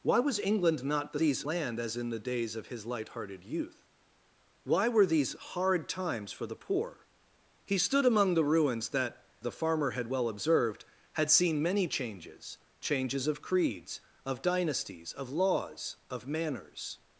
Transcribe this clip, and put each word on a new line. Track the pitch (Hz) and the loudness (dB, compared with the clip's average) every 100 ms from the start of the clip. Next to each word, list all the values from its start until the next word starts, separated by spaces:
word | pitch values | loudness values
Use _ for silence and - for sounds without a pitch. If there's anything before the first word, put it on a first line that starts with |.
Why | 135 208 | 2 2
was | 277 202 | 2 0
England | 196 214 175 151 | 0 4 4 2
not | 135 147 147 | 0 -2 -2
the | |
these | 143 160 127 147 | 0 2 2 -2
land | 175 139 113 | -2 -2 -4
as | 117 117 | -4 -4
in | 120 | -4
the | 113 | -4
days | 113 123 113 110 | -2 -2 -2 -6
of | 98 | -8
his | 120 107 | -10 -6
light | 120 110 | -6 -6
hearted | 120 104 95 | -8 -8 -10
youth? | 92 165 104 - _ _ _ _ _ _ _ _ | -6 -6 -6 -10 _ _ _ _ _ _ _ _
Why | 127 165 233 | 0 2 4
were | 226 190 | 4 6
these | 160 135 | 4 2
hard | - - 180 190 180 135 | -4 -8 -2 2 0 -2
times | - 185 117 101 | -4 -2 -4 -6
for | - 110 | -8 -8
the | 110 | -8
poor? | - 175 92 76 _ _ _ _ _ _ - | -2 -2 -2 -8 _ _ _ _ _ _ -2
He | 196 | -2
stood | - 277 254 | 2 4 4
among | 214 196 | 6 4
the | 165 | 4
ruins | 147 160 147 117 - | 4 4 4 0 -2
that, | 135 123 - _ _ | -2 -2 -6 _ _
the | 117 | -8
farmer | - 160 160 139 | -2 -2 0 0
had | 117 113 | -2 -2
well | 131 117 | -2 -2
observed, | 104 151 160 120 104 - _ _ | -2 4 4 4 -2 -16 _ _
had | - 151 | -2 2
seen | - 180 151 | 4 4 2
many | 160 202 180 | 2 2 0
changes: | - 120 98 82 - - - _ _ | -2 -4 -8 -14 -14 -16 -16 _ _
changes | - 135 131 135 131 | -2 0 0 0 0
of | 143 | -2
creeds, | - 185 156 95 - - _ _ | 0 2 2 0 -10 -14 _ _
of | 135 127 | -6 -2
dynasties, | 180 180 170 139 - 87 82 | 0 2 0 -2 -6 -10 -12
of | 139 127 | -10 -6
laws, | 151 190 160 87 78 - - _ | 0 2 2 -2 -8 -12 -12 _
of | 127 123 | -8 -4
manners. | 156 160 120 73 - - - _ | -4 -2 -4 -8 -12 -12 -12 _